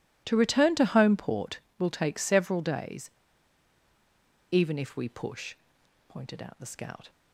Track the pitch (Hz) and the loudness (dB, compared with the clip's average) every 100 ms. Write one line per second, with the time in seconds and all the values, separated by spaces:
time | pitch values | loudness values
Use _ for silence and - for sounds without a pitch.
0 | _ _ - 226 226 254 302 320 233 226 | _ _ -2 2 2 4 4 4 4 6
1 | 214 202 - 107 - - _ _ 180 - | 6 4 0 -4 -6 -12 _ _ -4 -2
2 | 156 - - 196 185 180 165 135 - - | -4 -4 2 2 2 -4 -2 -6 -8 -14
3 | - _ _ _ _ _ _ _ _ _ | -16 _ _ _ _ _ _ _ _ _
4 | _ _ _ _ _ 180 160 147 135 - | _ _ _ _ _ 2 2 -2 -6 -6
5 | 120 - 110 123 - - _ _ _ _ | -8 -8 -10 -10 -16 -16 _ _ _ _
6 | _ - 131 - 120 - 127 - 120 127 | _ -14 -14 -14 -14 -14 -16 -12 -12 -14
7 | - _ _ | -20 _ _